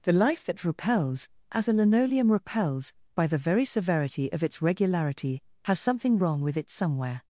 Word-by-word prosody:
The 175 - +3
life 240 - +3
that - - -6
repels, 160 - -1 0.2
as 225 -1 0
a 230 - +3
linoleum 230 +3 +4
repels, 180 -10 -1 0.2
by 170 -2 +1
the 155 - 0
very 175 - +1
severity 160 - 0
of 165 - -4
its 160 - -2
regularity, 160 -6 0 0.2
has 195 -3 +2
something 250 -1 +2
wrong 165 -7 0
with 145 +1 -2
it 155 - -4
somewhere. 130 - -2
175 Hz, 170 wpm, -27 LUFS, 145-220 Hz, 0.2 s, linoleum